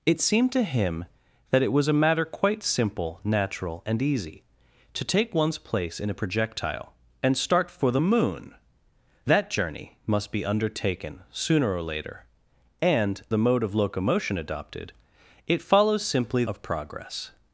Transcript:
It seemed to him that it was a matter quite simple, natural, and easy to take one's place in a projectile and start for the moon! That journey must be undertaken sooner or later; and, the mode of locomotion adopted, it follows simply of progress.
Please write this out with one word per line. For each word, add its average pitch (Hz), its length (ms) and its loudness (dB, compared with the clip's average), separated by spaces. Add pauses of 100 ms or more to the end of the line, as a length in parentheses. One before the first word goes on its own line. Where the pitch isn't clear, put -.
It 165 160 2
seemed 247 340 2
to 254 100 2
him 95 420 0 (460)
that 131 100 4
it 113 100 2
was 139 160 4
a 151 60 2
matter 156 320 2
quite 208 380 -2
simple, 90 600 -2
natural, 95 640 -2
and 113 160 0
easy 127 420 -2 (500)
to - 120 -6
take 220 300 0
one's 156 240 2
place 90 400 -2
in 104 100 -2
a 98 60 -2
projectile 95 800 -4 (260)
and 131 160 2
start 180 320 0
for 131 220 0
the 131 100 2
moon! 156 560 0 (720)
That 175 260 2
journey 80 560 -4
must 104 240 0
be 101 140 -2
undertaken 101 880 -2
sooner 135 440 0
or 85 80 -2
later; 78 440 -8 (540)
and, 113 500 2
the 110 80 2
mode 120 260 2
of 101 100 -4
locomotion 104 600 0
adopted, 78 560 -8 (540)
it 165 160 0
follows 208 400 4
simply 123 460 0
of - 160 -8
progress. - 680 -8 (240)